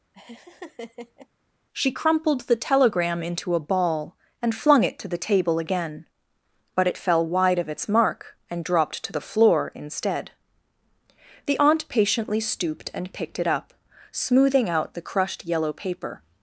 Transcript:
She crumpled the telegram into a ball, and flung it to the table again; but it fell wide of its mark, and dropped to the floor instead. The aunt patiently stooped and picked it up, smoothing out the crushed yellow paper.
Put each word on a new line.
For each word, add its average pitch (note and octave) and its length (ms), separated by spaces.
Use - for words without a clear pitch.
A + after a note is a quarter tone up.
She - 180
crumpled D#4 500
the - 140
telegram F#3 680
into E3+ 320
a E3 40
ball, E3 580
and A#3 140
flung C#4 280
it - 160
to - 80
the F3 100
table F3+ 420
again; E3 460
but F#3 120
it F3 100
fell E3 280
wide F3+ 340
of D#3 100
its - 180
mark, G#3 500
and E3+ 160
dropped E3+ 380
to - 100
the D3 80
floor F3 540
instead. D3+ 560
The C#4 140
aunt D4+ 320
patiently A3 520
stooped - 520
and F3+ 200
picked - 260
it F3 80
up, D3 260
smoothing C4 580
out E3 240
the - 80
crushed - 440
yellow D#3+ 280
paper. C#3 500